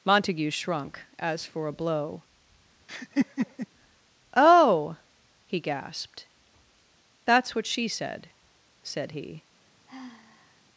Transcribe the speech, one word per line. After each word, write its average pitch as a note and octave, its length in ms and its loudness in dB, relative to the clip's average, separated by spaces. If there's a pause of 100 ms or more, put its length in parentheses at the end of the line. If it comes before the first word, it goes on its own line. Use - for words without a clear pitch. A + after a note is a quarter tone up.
Montague F#3+ 460 2
shrunk D3+ 500 -6 (200)
as E3 260 -4
for D#3 220 -8
a D3 60 -6
blow. D#3+ 500 -4 (2000)
"Oh!" B3 600 6 (480)
he F#3 140 -4
gasped. - 680 -8 (960)
"That's B3 300 2
what A3 100 -2
she A#3 220 -4
said," - 420 -8 (540)
said - 300 -8
he. D#3 340 -12 (1300)